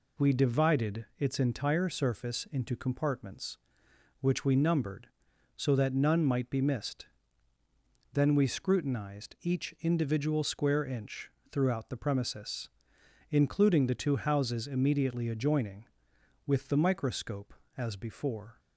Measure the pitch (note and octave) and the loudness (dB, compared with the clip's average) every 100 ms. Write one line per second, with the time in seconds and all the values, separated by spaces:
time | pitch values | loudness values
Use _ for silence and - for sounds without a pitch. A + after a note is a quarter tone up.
0 | _ - C#3+ C3 C3 A#2 D#3+ D3 A2 G#2 | _ 0 2 4 2 4 2 2 0 -6
1 | - _ C#3 - B2+ A#2 C#3+ D#3+ F3+ - | -12 _ -4 0 0 0 0 0 -2 0
2 | C3 A2 B2 - - C3+ A#2+ A#2+ C3 B2+ | -2 -2 -6 -8 -6 -6 -4 -4 -4 -2
3 | D3+ B2+ G2+ - - - _ _ _ _ | -4 -4 -8 -10 -12 -12 _ _ _ _
4 | _ _ C3+ B2+ C3+ C3 D#3 D#3+ G#2 F#2+ | _ _ 0 2 2 4 4 2 -2 -8
5 | - _ _ _ _ - - C3+ C3+ C3 | -18 _ _ _ _ -6 0 2 2 2
6 | D3 E3 D3+ B2 B2 C3+ C#3 B2+ - - | 2 4 2 0 -2 0 0 -2 -6 -12
7 | - _ _ _ _ _ _ _ _ _ | -20 _ _ _ _ _ _ _ _ _
8 | _ C#3+ C#3+ C#3+ C3+ - - F#3+ C#3+ B2 | _ 0 4 4 2 0 0 0 0 -4
9 | G2 G2+ - - F3 F3 - - E3 E3+ | -6 -12 -16 -8 -4 -4 -6 -4 0 0
10 | C#3+ D3+ D3 D3+ D3 - D3 D3 C#3+ B2 | 2 0 0 -2 -2 0 0 0 -2 -6
11 | G2 - - _ _ C#3+ C3 A2+ - B2+ | -8 -14 -16 _ _ 0 0 0 -6 -6
12 | D3 C3+ A#2+ G#2+ G#2 - - _ _ _ | -2 0 -2 -6 -10 -10 -12 _ _ _
13 | _ _ _ D3 C#3+ - G#3 E3+ B2+ B2+ | _ _ _ 2 4 4 6 6 2 0
14 | D3 C#3 D3+ D3 B2 A#2+ B2+ C3 C#3 C#3+ | 0 0 0 0 0 -2 -2 0 2 2
15 | C3 B2 A#2 A2 C3+ D3+ G#2+ G2 - _ | 0 -2 -4 -2 0 0 -2 -8 -20 _
16 | _ _ _ _ - C#3 - C#3+ F3 F#3 | _ _ _ _ 0 0 2 2 2 2
17 | C3+ - - G2+ G#2 - _ - A#2+ G2+ | -2 -4 -8 -10 -10 -20 _ -6 -6 -6
18 | A2 - C#3+ A2 G#2 - _ | -10 -6 -6 -6 -12 -20 _